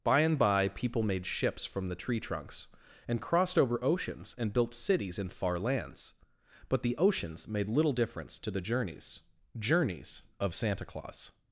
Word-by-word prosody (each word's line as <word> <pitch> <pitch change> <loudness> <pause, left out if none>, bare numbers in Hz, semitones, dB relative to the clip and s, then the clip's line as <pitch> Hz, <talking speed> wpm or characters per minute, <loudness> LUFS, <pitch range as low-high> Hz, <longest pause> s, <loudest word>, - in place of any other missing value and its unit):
By 145 - +6
and 160 0 +4
by 100 -5 +5
people 115 +4 -2
made 95 -3 -1
ships - - 0
from 95 -1 -4
the 90 - -4
tree 115 +6 -2
trunks - - -7 0.4
and 120 -2 -1
crossed 180 +6 +3
over 120 -2 +4
oceans 165 +7 0
and 115 -4 -2
built 120 0 +2
cities 120 - +2
in 95 -2 -3
far 90 -1 -2
lands; 125 +6 -3 0.5
but - - +2
the 120 -1 0
oceans 155 - +2
made 105 -1 -1
little 150 +6 +4
difference 120 -4 -2
to - - -5
the 95 0 -2
journeys 110 -3 -3 0.4
journeys 110 - +1 0.2
of 100 -4 0
Santa 105 -5 +1
Claus. - - -8
115 Hz, 170 wpm, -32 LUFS, 95-130 Hz, 0.5 s, By